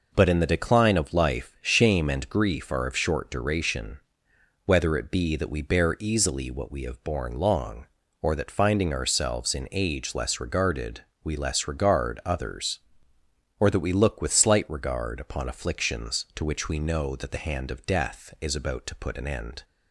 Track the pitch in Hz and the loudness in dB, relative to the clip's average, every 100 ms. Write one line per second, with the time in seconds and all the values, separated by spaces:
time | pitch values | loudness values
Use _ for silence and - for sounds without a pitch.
0 | _ - 87 87 80 85 - 117 113 92 | _ 4 6 6 4 0 4 6 6 4
1 | 73 87 78 64 - _ - - 117 95 | 2 2 2 0 -6 _ 0 4 6 6
2 | 73 67 - 104 104 - - 67 64 - | 2 -2 -2 0 0 0 -4 -4 -2 -2
3 | - 76 - 64 62 80 - - - - | -2 -2 -4 -6 -2 -2 -2 -4 -8 -14
4 | _ _ _ _ _ _ - 90 80 73 | _ _ _ _ _ _ 2 4 4 0
5 | 58 92 85 76 62 76 71 90 82 - | 0 0 0 -2 -2 -4 0 2 2 0
6 | 107 110 92 67 64 64 58 69 62 64 | -2 0 0 -2 -6 -8 -8 -8 -8 -8
7 | - 73 62 60 95 87 57 55 - _ | -6 -4 -4 0 2 2 -2 -12 -18 _
8 | _ _ 80 73 - - 104 107 87 67 | _ _ -2 -2 -4 0 2 4 0 0
9 | 65 - 65 60 - 69 64 95 92 71 | -2 0 -2 -4 -4 -4 -4 -2 -2 -2
10 | - 64 60 - 64 90 95 69 58 58 | -4 -4 -4 -4 -4 0 0 0 -6 -10
11 | _ _ 80 71 67 - - 71 101 82 | _ _ -6 -4 -2 -4 -4 0 4 4
12 | 58 57 - 90 58 50 - - _ - | 0 -4 -4 -2 -4 -6 -8 -8 _ -20
13 | _ _ _ _ _ _ 104 98 80 92 | _ _ _ _ _ _ 2 4 2 4
14 | 107 - 76 - 113 107 - 73 67 62 | 4 2 -2 4 6 4 2 -6 -4 -4
15 | 58 60 - - 64 - 87 - - 60 | -4 -8 -8 -6 -6 -4 -6 -2 -4 -4
16 | 57 - - - 76 73 - 78 78 80 | -6 -6 -6 -4 -4 -2 -2 -2 0 -2
17 | 69 67 71 - 82 69 67 67 - 92 | -2 -6 -8 -6 -6 -6 -6 -8 -2 0
18 | 64 - - - 78 73 69 64 - - | 0 -8 -20 -8 -4 -4 -4 -6 -10 -8
19 | - - 69 65 57 - - _ _ | -8 -6 -6 -6 -8 -14 -20 _ _